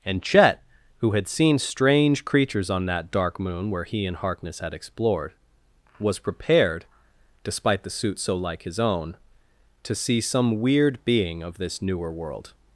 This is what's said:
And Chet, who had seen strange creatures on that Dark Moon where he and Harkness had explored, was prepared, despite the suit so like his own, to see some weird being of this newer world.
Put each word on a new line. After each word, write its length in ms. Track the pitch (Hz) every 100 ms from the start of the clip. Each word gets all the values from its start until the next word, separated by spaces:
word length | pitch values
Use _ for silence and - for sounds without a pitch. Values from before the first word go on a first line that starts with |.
And 160 | 98 95
Chet, 400 | - 196 160 - _ _ _ _
who 140 | 113
had 160 | 104 98
seen 320 | - 160 143
strange 640 | - - 131 143 147 143
creatures 440 | - 143 135 104 92
on 160 | 95
that 260 | 92 87 82
Dark 280 | 101 90 -
Moon 300 | 92 87 104
where 140 | 90
he 220 | 85 110
and 120 | 98 85
Harkness 420 | 95 87 85 -
had 140 | 85
explored, 600 | 80 - - 113 90 73 _ _ _ _ _ _ _
was 200 | 104 98
prepared, 640 | - 87 - 165 98 82 - _ _ _ _ _
despite 400 | - - 113 98
the 60 | 92
suit 300 | - 107 92
so 160 | -
like 280 | 90 90 82
his 160 | 95 90
own, 380 | 117 90 80 - _ _ _ _ _ _
to 120 | -
see 260 | 113 - 117
some 380 | - 131 123 107
weird 400 | 123 143 147 123
being 380 | - 117 90 82
of 140 | 85 87
this 240 | 90 -
newer 300 | 95 92 82
world. 420 | 82 80 57 - _ _